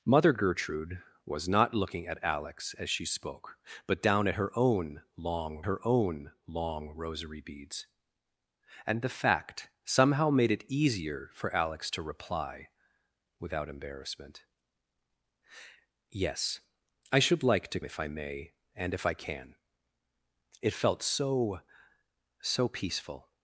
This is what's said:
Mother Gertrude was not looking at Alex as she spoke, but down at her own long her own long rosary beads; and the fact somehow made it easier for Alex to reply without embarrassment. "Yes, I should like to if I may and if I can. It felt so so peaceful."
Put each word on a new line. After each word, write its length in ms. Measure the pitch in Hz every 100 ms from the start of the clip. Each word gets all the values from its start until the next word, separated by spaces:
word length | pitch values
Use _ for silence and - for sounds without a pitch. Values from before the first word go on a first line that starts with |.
Mother 280 | - 139 165
Gertrude 680 | 110 98 87 - 78 82 90 - _ -
was 200 | 73 82
not 280 | 101 117
looking 320 | 113 92 90 85
at 160 | 80
Alex 500 | 85 73 76 - - -
as 100 | -
she 160 | -
spoke, 520 | 82 - 76 65 - - - -
but 160 | - 95
down 260 | 107 101 101
at 60 |
her 180 | 87 98 117
own 460 | 127 104 80 73 _
long 460 | - 85 85 78 78
her 180 | 87 95 113
own 480 | 123 98 76 71 _ -
long 480 | 82 82 78 76
rosary 460 | 78 82 78 82 78
beads; 480 | 71 73 71 - - _ _ _ _ _ _ _ _ - -
and 160 | 113
the 140 | 123 -
fact 540 | 127 82 - - - _ -
somehow 440 | - 131 143 156
made 220 | 139 117
it 180 | 104 -
easier 600 | 135 151 104 76 71 69
for 220 | - 98 92
Alex 340 | 82 78 -
to 100 | -
reply 680 | 78 73 - 85 69 67 71 _ _ _ _ _ _ _
without 300 | 85 80 73
embarrassment. 720 | 69 71 67 67 - 71 - _ _ _ _ _ _ _ _ _ _ _ - - - _ _ _
"Yes, 500 | 101 85 - - - _ _ _ _ _
I 60 | 135
should 240 | - 170
like 260 | 127 98 -
to 100 | 92
if 160 | 73 -
I 80 | 78
may 460 | 78 73 69 80 _ _
and 180 | 104 90
if 100 | 92
I 120 | 87
can. 400 | 82 - 71 65 - _ _ _ _ _ _ _ _ _ -
It 140 | 110
felt 260 | - 110 92
so 600 | - - 139 135 113 90 _ - - _ _ _ _ _
so 280 | - - 123
peaceful." 600 | - 90 - - 69 _ _